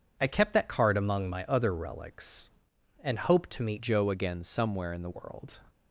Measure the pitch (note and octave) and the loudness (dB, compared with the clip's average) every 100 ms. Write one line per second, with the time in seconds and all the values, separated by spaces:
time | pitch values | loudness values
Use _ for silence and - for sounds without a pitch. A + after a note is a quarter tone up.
0 | _ _ C3+ - G#3 - - - A2+ G2+ | _ _ -2 2 2 2 0 2 4 4
1 | G2+ G2+ F#2 F2+ G2 C3 A#2 E2+ E2 - | 2 0 0 -4 0 2 2 -2 -6 -10
2 | E2 - - - - _ _ _ _ _ | -12 -6 -4 -4 -6 _ _ _ _ _
3 | D3 A#2 - F3 - - A2+ G#2+ - G#2+ | -4 -2 4 2 4 -2 -2 -4 0 2
4 | G2+ F#2+ F#2+ F2 E2+ - A2+ F#2+ F2 F2 | 2 0 -2 -2 -4 0 0 0 -4 -4
5 | F2 - - - - - - _ _ | -8 -10 -12 -12 -12 -14 -16 _ _